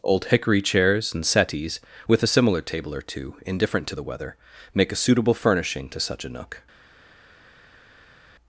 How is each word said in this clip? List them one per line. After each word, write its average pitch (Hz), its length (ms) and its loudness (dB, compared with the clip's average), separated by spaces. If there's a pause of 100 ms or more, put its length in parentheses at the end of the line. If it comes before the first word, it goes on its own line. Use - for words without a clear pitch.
Old 95 220 0
hickory 110 380 2
chairs 98 500 2
and 82 120 -4
settees, 82 540 0 (280)
with 113 160 4
a 117 40 2
similar 107 340 4
table 76 340 -8
or 69 60 -6
two, - 340 -10 (100)
indifferent 95 420 -2
to 90 100 -8
the 78 80 -8
weather, 65 340 -10 (380)
make 95 180 2
a 101 40 -4
suitable 120 360 4
furnishing 85 560 0
to - 100 -12
such - 240 -6
a 67 60 -10
nook. - 320 -12 (1900)